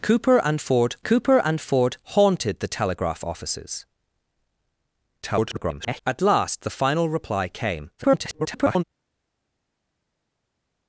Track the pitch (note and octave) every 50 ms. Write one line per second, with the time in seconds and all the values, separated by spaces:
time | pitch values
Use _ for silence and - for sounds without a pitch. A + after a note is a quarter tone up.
0 | - - A3 A#3+ - C4 B3+ A#3+ - D3 D3+ D3 - - C3 B2 A#2 A#2+ - _
1 | _ - A3+ B3 - - C4 B3 - D#3+ D#3+ D#3 - - C#3+ C3 B2 B2+ - -
2 | _ - - G#3 G3+ G3 F#3 - - G#2+ F#2 _ - F#2+ - - A2+ F#2+ F2+ -
3 | F2+ E2 D#2+ - - E2 E2 - - - - - D#2+ - - - - _ _ _
4 | _ _ _ _ _ _ _ _ _ _ _ _ _ _ _ _ _ _ _ _
5 | _ _ _ _ - - A2 G#2 A2 - - G2+ - E2+ D2 C#2+ - - A3+ -
6 | _ - C3 - F#3 G#3 - B2+ F#2 - - _ - G#2+ - - C3 C3+ D3 E3
7 | E3+ D#3+ D#3 D#3+ - - G#2+ G2 F#2 F#2 - - B2 G#2+ F2 D2+ D2+ - _ _
8 | - C#4 C4+ - - - - - D#3 - - - - C#4 - F#3 E3+ _ _ _
9 | _ _ _ _ _ _ _ _ _ _ _ _ _ _ _ _ _ _ _ _
10 | _ _ _ _ _ _ _ _ _ _ _ _ _ _ _ _ _